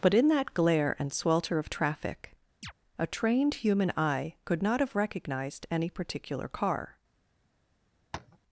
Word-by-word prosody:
But 185 Hz, +2 st, +6 dB
in 255 Hz, +7 st, +7 dB
that 285 Hz, -3 st, +2 dB
glare 165 Hz, -4 st, +4 dB
and 140 Hz, -1 st, -4 dB
swelter 165 Hz, 0 st, +2 dB
of 150 Hz, -, -5 dB
traffic, 150 Hz, 0 st, -3 dB, 0.6 s
a 165 Hz, -, 0 dB
trained 245 Hz, -, +2 dB
human 200 Hz, -4 st, +2 dB
eye 155 Hz, +1 st, 0 dB
could 175 Hz, +2 st, -1 dB
not 235 Hz, +6 st, +2 dB
have 270 Hz, -6 st, 0 dB
recognized 145 Hz, -10 st, -3 dB
any 165 Hz, 0 st, 0 dB
particular 180 Hz, -1 st, -6 dB
car. -, -, -3 dB
175 Hz, 135 wpm, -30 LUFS, 155-220 Hz, 0.6 s, in